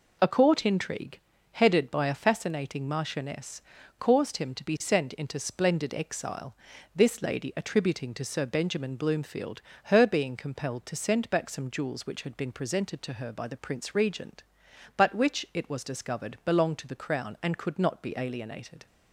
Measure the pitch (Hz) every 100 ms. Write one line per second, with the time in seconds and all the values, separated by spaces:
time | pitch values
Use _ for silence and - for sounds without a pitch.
0 | _ _ - - 277 320 214 190 - -
1 | 135 - _ _ _ - 226 175 131 147
2 | 143 139 214 220 180 151 139 143 135 151
3 | 156 - 135 - - - _ - - _
4 | - 254 294 - 135 131 - 156 - 185
5 | 135 - 147 143 - - 185 170 143 -
6 | 156 - - - 127 - - - - 160
7 | 233 - - 131 - - - 220 185 156
8 | 123 117 135 - 131 156 180 160 131 127
9 | 151 156 143 - 101 - - - - 202
10 | 240 160 135 123 143 135 143 120 - 160
11 | - 226 226 175 - - 131 - 135 120
12 | - - 139 117 131 - 131 185 202 -
13 | - 117 123 107 117 139 - 131 - 202
14 | 214 - - - _ _ _ - - -
15 | 196 202 277 - - - - 139 - 131
16 | - 117 107 123 - 170 160 151 131 135
17 | - 147 113 107 170 165 - 151 180 -
18 | 110 - 127 123 110 - - - - _
19 | _